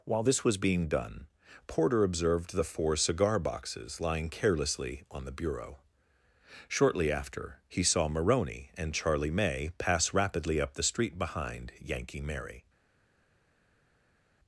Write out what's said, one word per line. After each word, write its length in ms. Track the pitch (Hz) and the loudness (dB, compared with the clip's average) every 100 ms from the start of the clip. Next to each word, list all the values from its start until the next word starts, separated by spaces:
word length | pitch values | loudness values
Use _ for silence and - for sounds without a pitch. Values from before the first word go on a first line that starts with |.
While 200 | - 110 | 0 2
this 220 | 113 131 | 2 4
was 120 | 123 98 | 2 2
being 320 | 98 87 80 | 2 2 2
done, 400 | 73 55 57 64 _ - - - | 0 -2 -12 -16 _ -20 -18 -4
Porter 360 | - 160 117 | 0 4 4
observed 500 | 98 85 85 85 85 | 4 4 2 2 0
the 100 | 95 | -2
four 320 | - - 80 78 | -2 0 0 2
cigar 420 | - 85 101 110 | 0 2 2 2
boxes 640 | 76 57 - - 57 - | -2 -4 -8 -10 -12 -4
lying 300 | 82 80 80 | -2 -2 -4
carelessly 760 | - 113 80 69 - 65 64 - | 2 2 4 0 -2 -6 -8 -12
on 160 | 73 67 | -10 -10
the 60 | |
bureau. 460 | 65 82 64 62 - _ _ _ _ _ _ - - - | -4 -4 -4 -8 -14 _ _ _ _ _ _ -20 -20 -8
Shortly 440 | - 139 87 78 | 4 4 6 0
after 500 | 73 - - - - _ | 0 -4 -8 -10 -14 _
he 160 | - | 0
saw 240 | 87 90 78 | 2 2 2
Maroney 640 | 78 87 131 71 58 69 - | 2 4 4 2 -6 -12 -6
and 180 | 80 | -4
Charlie 360 | 73 82 73 76 | -2 0 2 2
May 420 | 87 98 67 78 - | 0 0 0 -6 -4
pass 360 | - 87 - | 0 2 2
rapidly 460 | 95 98 87 82 78 | 2 0 0 0 0
up 140 | 71 | 0
the 80 | - | -2
street 360 | - - 117 85 | -2 0 -2 -2
behind 540 | 82 - 64 58 60 - | -6 -4 -6 -8 -12 -12
"Yankee 420 | 69 65 60 76 | -8 -6 -6 -8
Mary." 420 | 71 71 - - _ _ _ _ _ _ _ _ _ _ _ _ _ _ _ _ _ _ | -6 -6 -8 -14 _ _ _ _ _ _ _ _ _ _ _ _ _ _ _ _ _ _